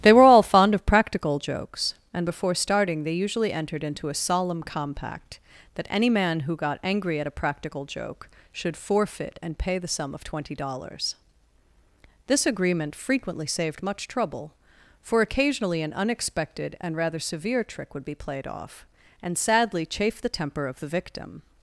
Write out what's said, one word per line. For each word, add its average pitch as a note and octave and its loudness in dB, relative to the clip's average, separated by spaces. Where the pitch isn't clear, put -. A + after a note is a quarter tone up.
They G#3+ 10
were B3 12
all B3+ 12
fond G3 6
of G3+ -2
practical F3+ 2
jokes, - -6
and F3 -2
before F3+ -2
starting F#3 0
they D#3+ -2
usually G3+ -2
entered D#3 -4
into D3 -6
a C#3+ -6
solemn F3+ -2
compact, - -8
that - -8
any A3+ 2
man F3+ 2
who D#3 -4
got D3 -4
angry F#3 -2
at D3 -4
a D3 -10
practical D3 -6
joke - -10
should - -6
forfeit - -2
and E3 -8
pay F#3 -2
the F3 -6
sum D3 -6
of - -14
twenty D3+ -8
dollars. - -8
This C#4+ 2
agreement F3+ 0
frequently F3+ -4
saved D#3+ -4
much G3 -6
trouble; D#3 -6
for A3+ 2
occasionally A3 0
an D#3 -4
unexpected E3 -4
and E3 -6
rather E3 -2
severe G#3 -4
trick - -12
would C#3+ -10
be D3 -8
played C#3 -8
off, - -12
and F3 -4
sadly A3 2
chafe - -2
the A#3+ -4
temper D3 -4
of B2+ -8
the D3+ -10
victim. D3+ -8